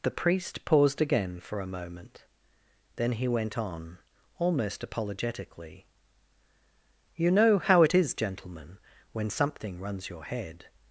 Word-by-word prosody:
The - - +1
priest 175 +1 -1
paused 145 -2 +4
again 95 -12 0
for 105 +4 -7
a 95 - -6
moment. 90 -1 -11 0.7
Then 120 +1 0
he 125 +3 -2
went 115 -3 -2
on, 85 -5 -6 0.4
almost 155 - -1
apologetically." 105 -6 -7 1.3
You 170 +1 +2
know 210 +1 +7
how 185 -2 +6
it 160 +2 +6
is, 180 -5 +4
gentlemen, 90 -4 -7 0.3
when 110 -1 -3
something 105 -7 -3
runs 100 -1 -7
your 80 -4 -12
head. 80 +3 -8
110 Hz, 130 wpm, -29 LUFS, 90-145 Hz, 1.3 s, know